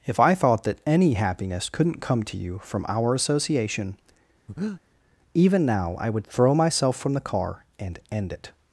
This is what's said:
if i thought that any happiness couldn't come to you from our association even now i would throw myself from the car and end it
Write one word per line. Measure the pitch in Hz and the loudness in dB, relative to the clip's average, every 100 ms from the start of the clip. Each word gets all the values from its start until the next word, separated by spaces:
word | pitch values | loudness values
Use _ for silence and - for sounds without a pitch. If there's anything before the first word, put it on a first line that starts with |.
if | - 117 | -4 2
i | 131 | 4
thought | 185 135 113 | 4 2 2
that | 104 101 | 0 -4
any | - 160 180 | 0 4 4
happiness | 104 104 90 95 87 - | 2 -2 -2 -4 -6 -6
couldn't | - 170 - | -2 -2 -2
come | - 123 | -2 -2
to | 107 98 | -2 -6
you | 90 92 | -8 -8
from | - 104 85 | -6 -6 -4
our | 107 117 | -2 0
association | 131 - 147 - 147 107 - 95 95 _ _ _ _ - 104 214 185 _ _ _ _ _ | 0 0 -2 0 -2 -2 -4 -8 -10 _ _ _ _ -18 -8 -8 -8 _ _ _ _ _
even | 165 185 190 139 | 4 4 4 2
now | 104 87 87 | 2 0 -4
i | 113 | -4
would | 110 - | -4 -4
throw | - 127 151 | 2 4 4
myself | 160 - 135 127 | 2 2 -2 0
from | 139 | -4
the | 139 | -4
car | - 101 90 90 _ - | -4 -4 -4 -8 _ -12
and | 95 87 _ | -10 -10 _
end | 107 92 | -6 -6
it | 85 - _ _ | -10 -14 _ _